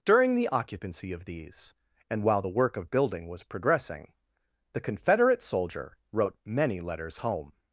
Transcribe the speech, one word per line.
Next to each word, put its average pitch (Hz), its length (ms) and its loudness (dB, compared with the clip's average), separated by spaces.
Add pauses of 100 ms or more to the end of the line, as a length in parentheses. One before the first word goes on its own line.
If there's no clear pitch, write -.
During 254 300 6
the 240 140 2
occupancy 98 640 -4
of 90 140 -8
these, 82 500 -12 (340)
and 110 140 -2
while 104 180 4
the 98 100 -2
work 117 280 2
of 87 120 -8
building 98 380 0
was 87 160 -10
progressing, 101 720 -2 (580)
the - 80 -6
Confederate 226 640 2
soldier 85 560 -4 (160)
wrote 104 320 0
many 113 340 -2
letters 82 380 -8
home. 80 340 -4 (220)